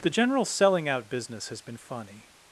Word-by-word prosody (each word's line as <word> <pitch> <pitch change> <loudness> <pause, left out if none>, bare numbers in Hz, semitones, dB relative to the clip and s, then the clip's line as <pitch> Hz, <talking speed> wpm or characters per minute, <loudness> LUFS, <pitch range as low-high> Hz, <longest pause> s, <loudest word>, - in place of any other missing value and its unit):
The 175 - +1
general 240 +5 +2
selling 185 -6 +3
out 125 -6 -2
business 115 -3 -8
has 115 - -11
been 115 - -15
funny. 110 -3 -14
130 Hz, 190 wpm, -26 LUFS, -, -, selling